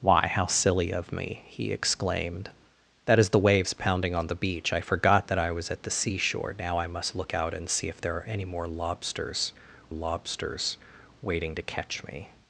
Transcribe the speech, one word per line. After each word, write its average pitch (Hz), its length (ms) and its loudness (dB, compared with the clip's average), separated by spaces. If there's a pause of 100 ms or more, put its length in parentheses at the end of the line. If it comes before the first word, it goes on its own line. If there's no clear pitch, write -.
"Why, 90 240 6
how 90 220 0
silly 90 420 2
of 90 220 -4
me!" 92 340 -8
he - 260 -6
exclaimed. 90 800 -2 (560)
"That 110 140 8
is 104 100 6
the 101 160 6
waves 98 300 6
pounding 90 400 0
on 85 100 0
the 85 160 -4
beach. 87 320 -2
I 85 80 0
forgot 95 460 4
that 92 100 0
I 85 140 0
was 85 180 -4
at - 140 -6
the - 80 -6
seashore. - 680 -2
Now 87 220 -2
I 85 80 -2
must 87 280 -6
look 92 200 -4
out 82 180 0
and 85 160 -8
see - 180 -2
if 80 140 -8
there 85 140 -2
are 85 100 -6
any 98 200 -4
more 87 220 -6
lobsters 82 840 -4 (360)
lobsters - 880 -4 (440)
waiting 82 340 -2
to 87 60 -6
catch - 420 -8
me." - 260 -14 (200)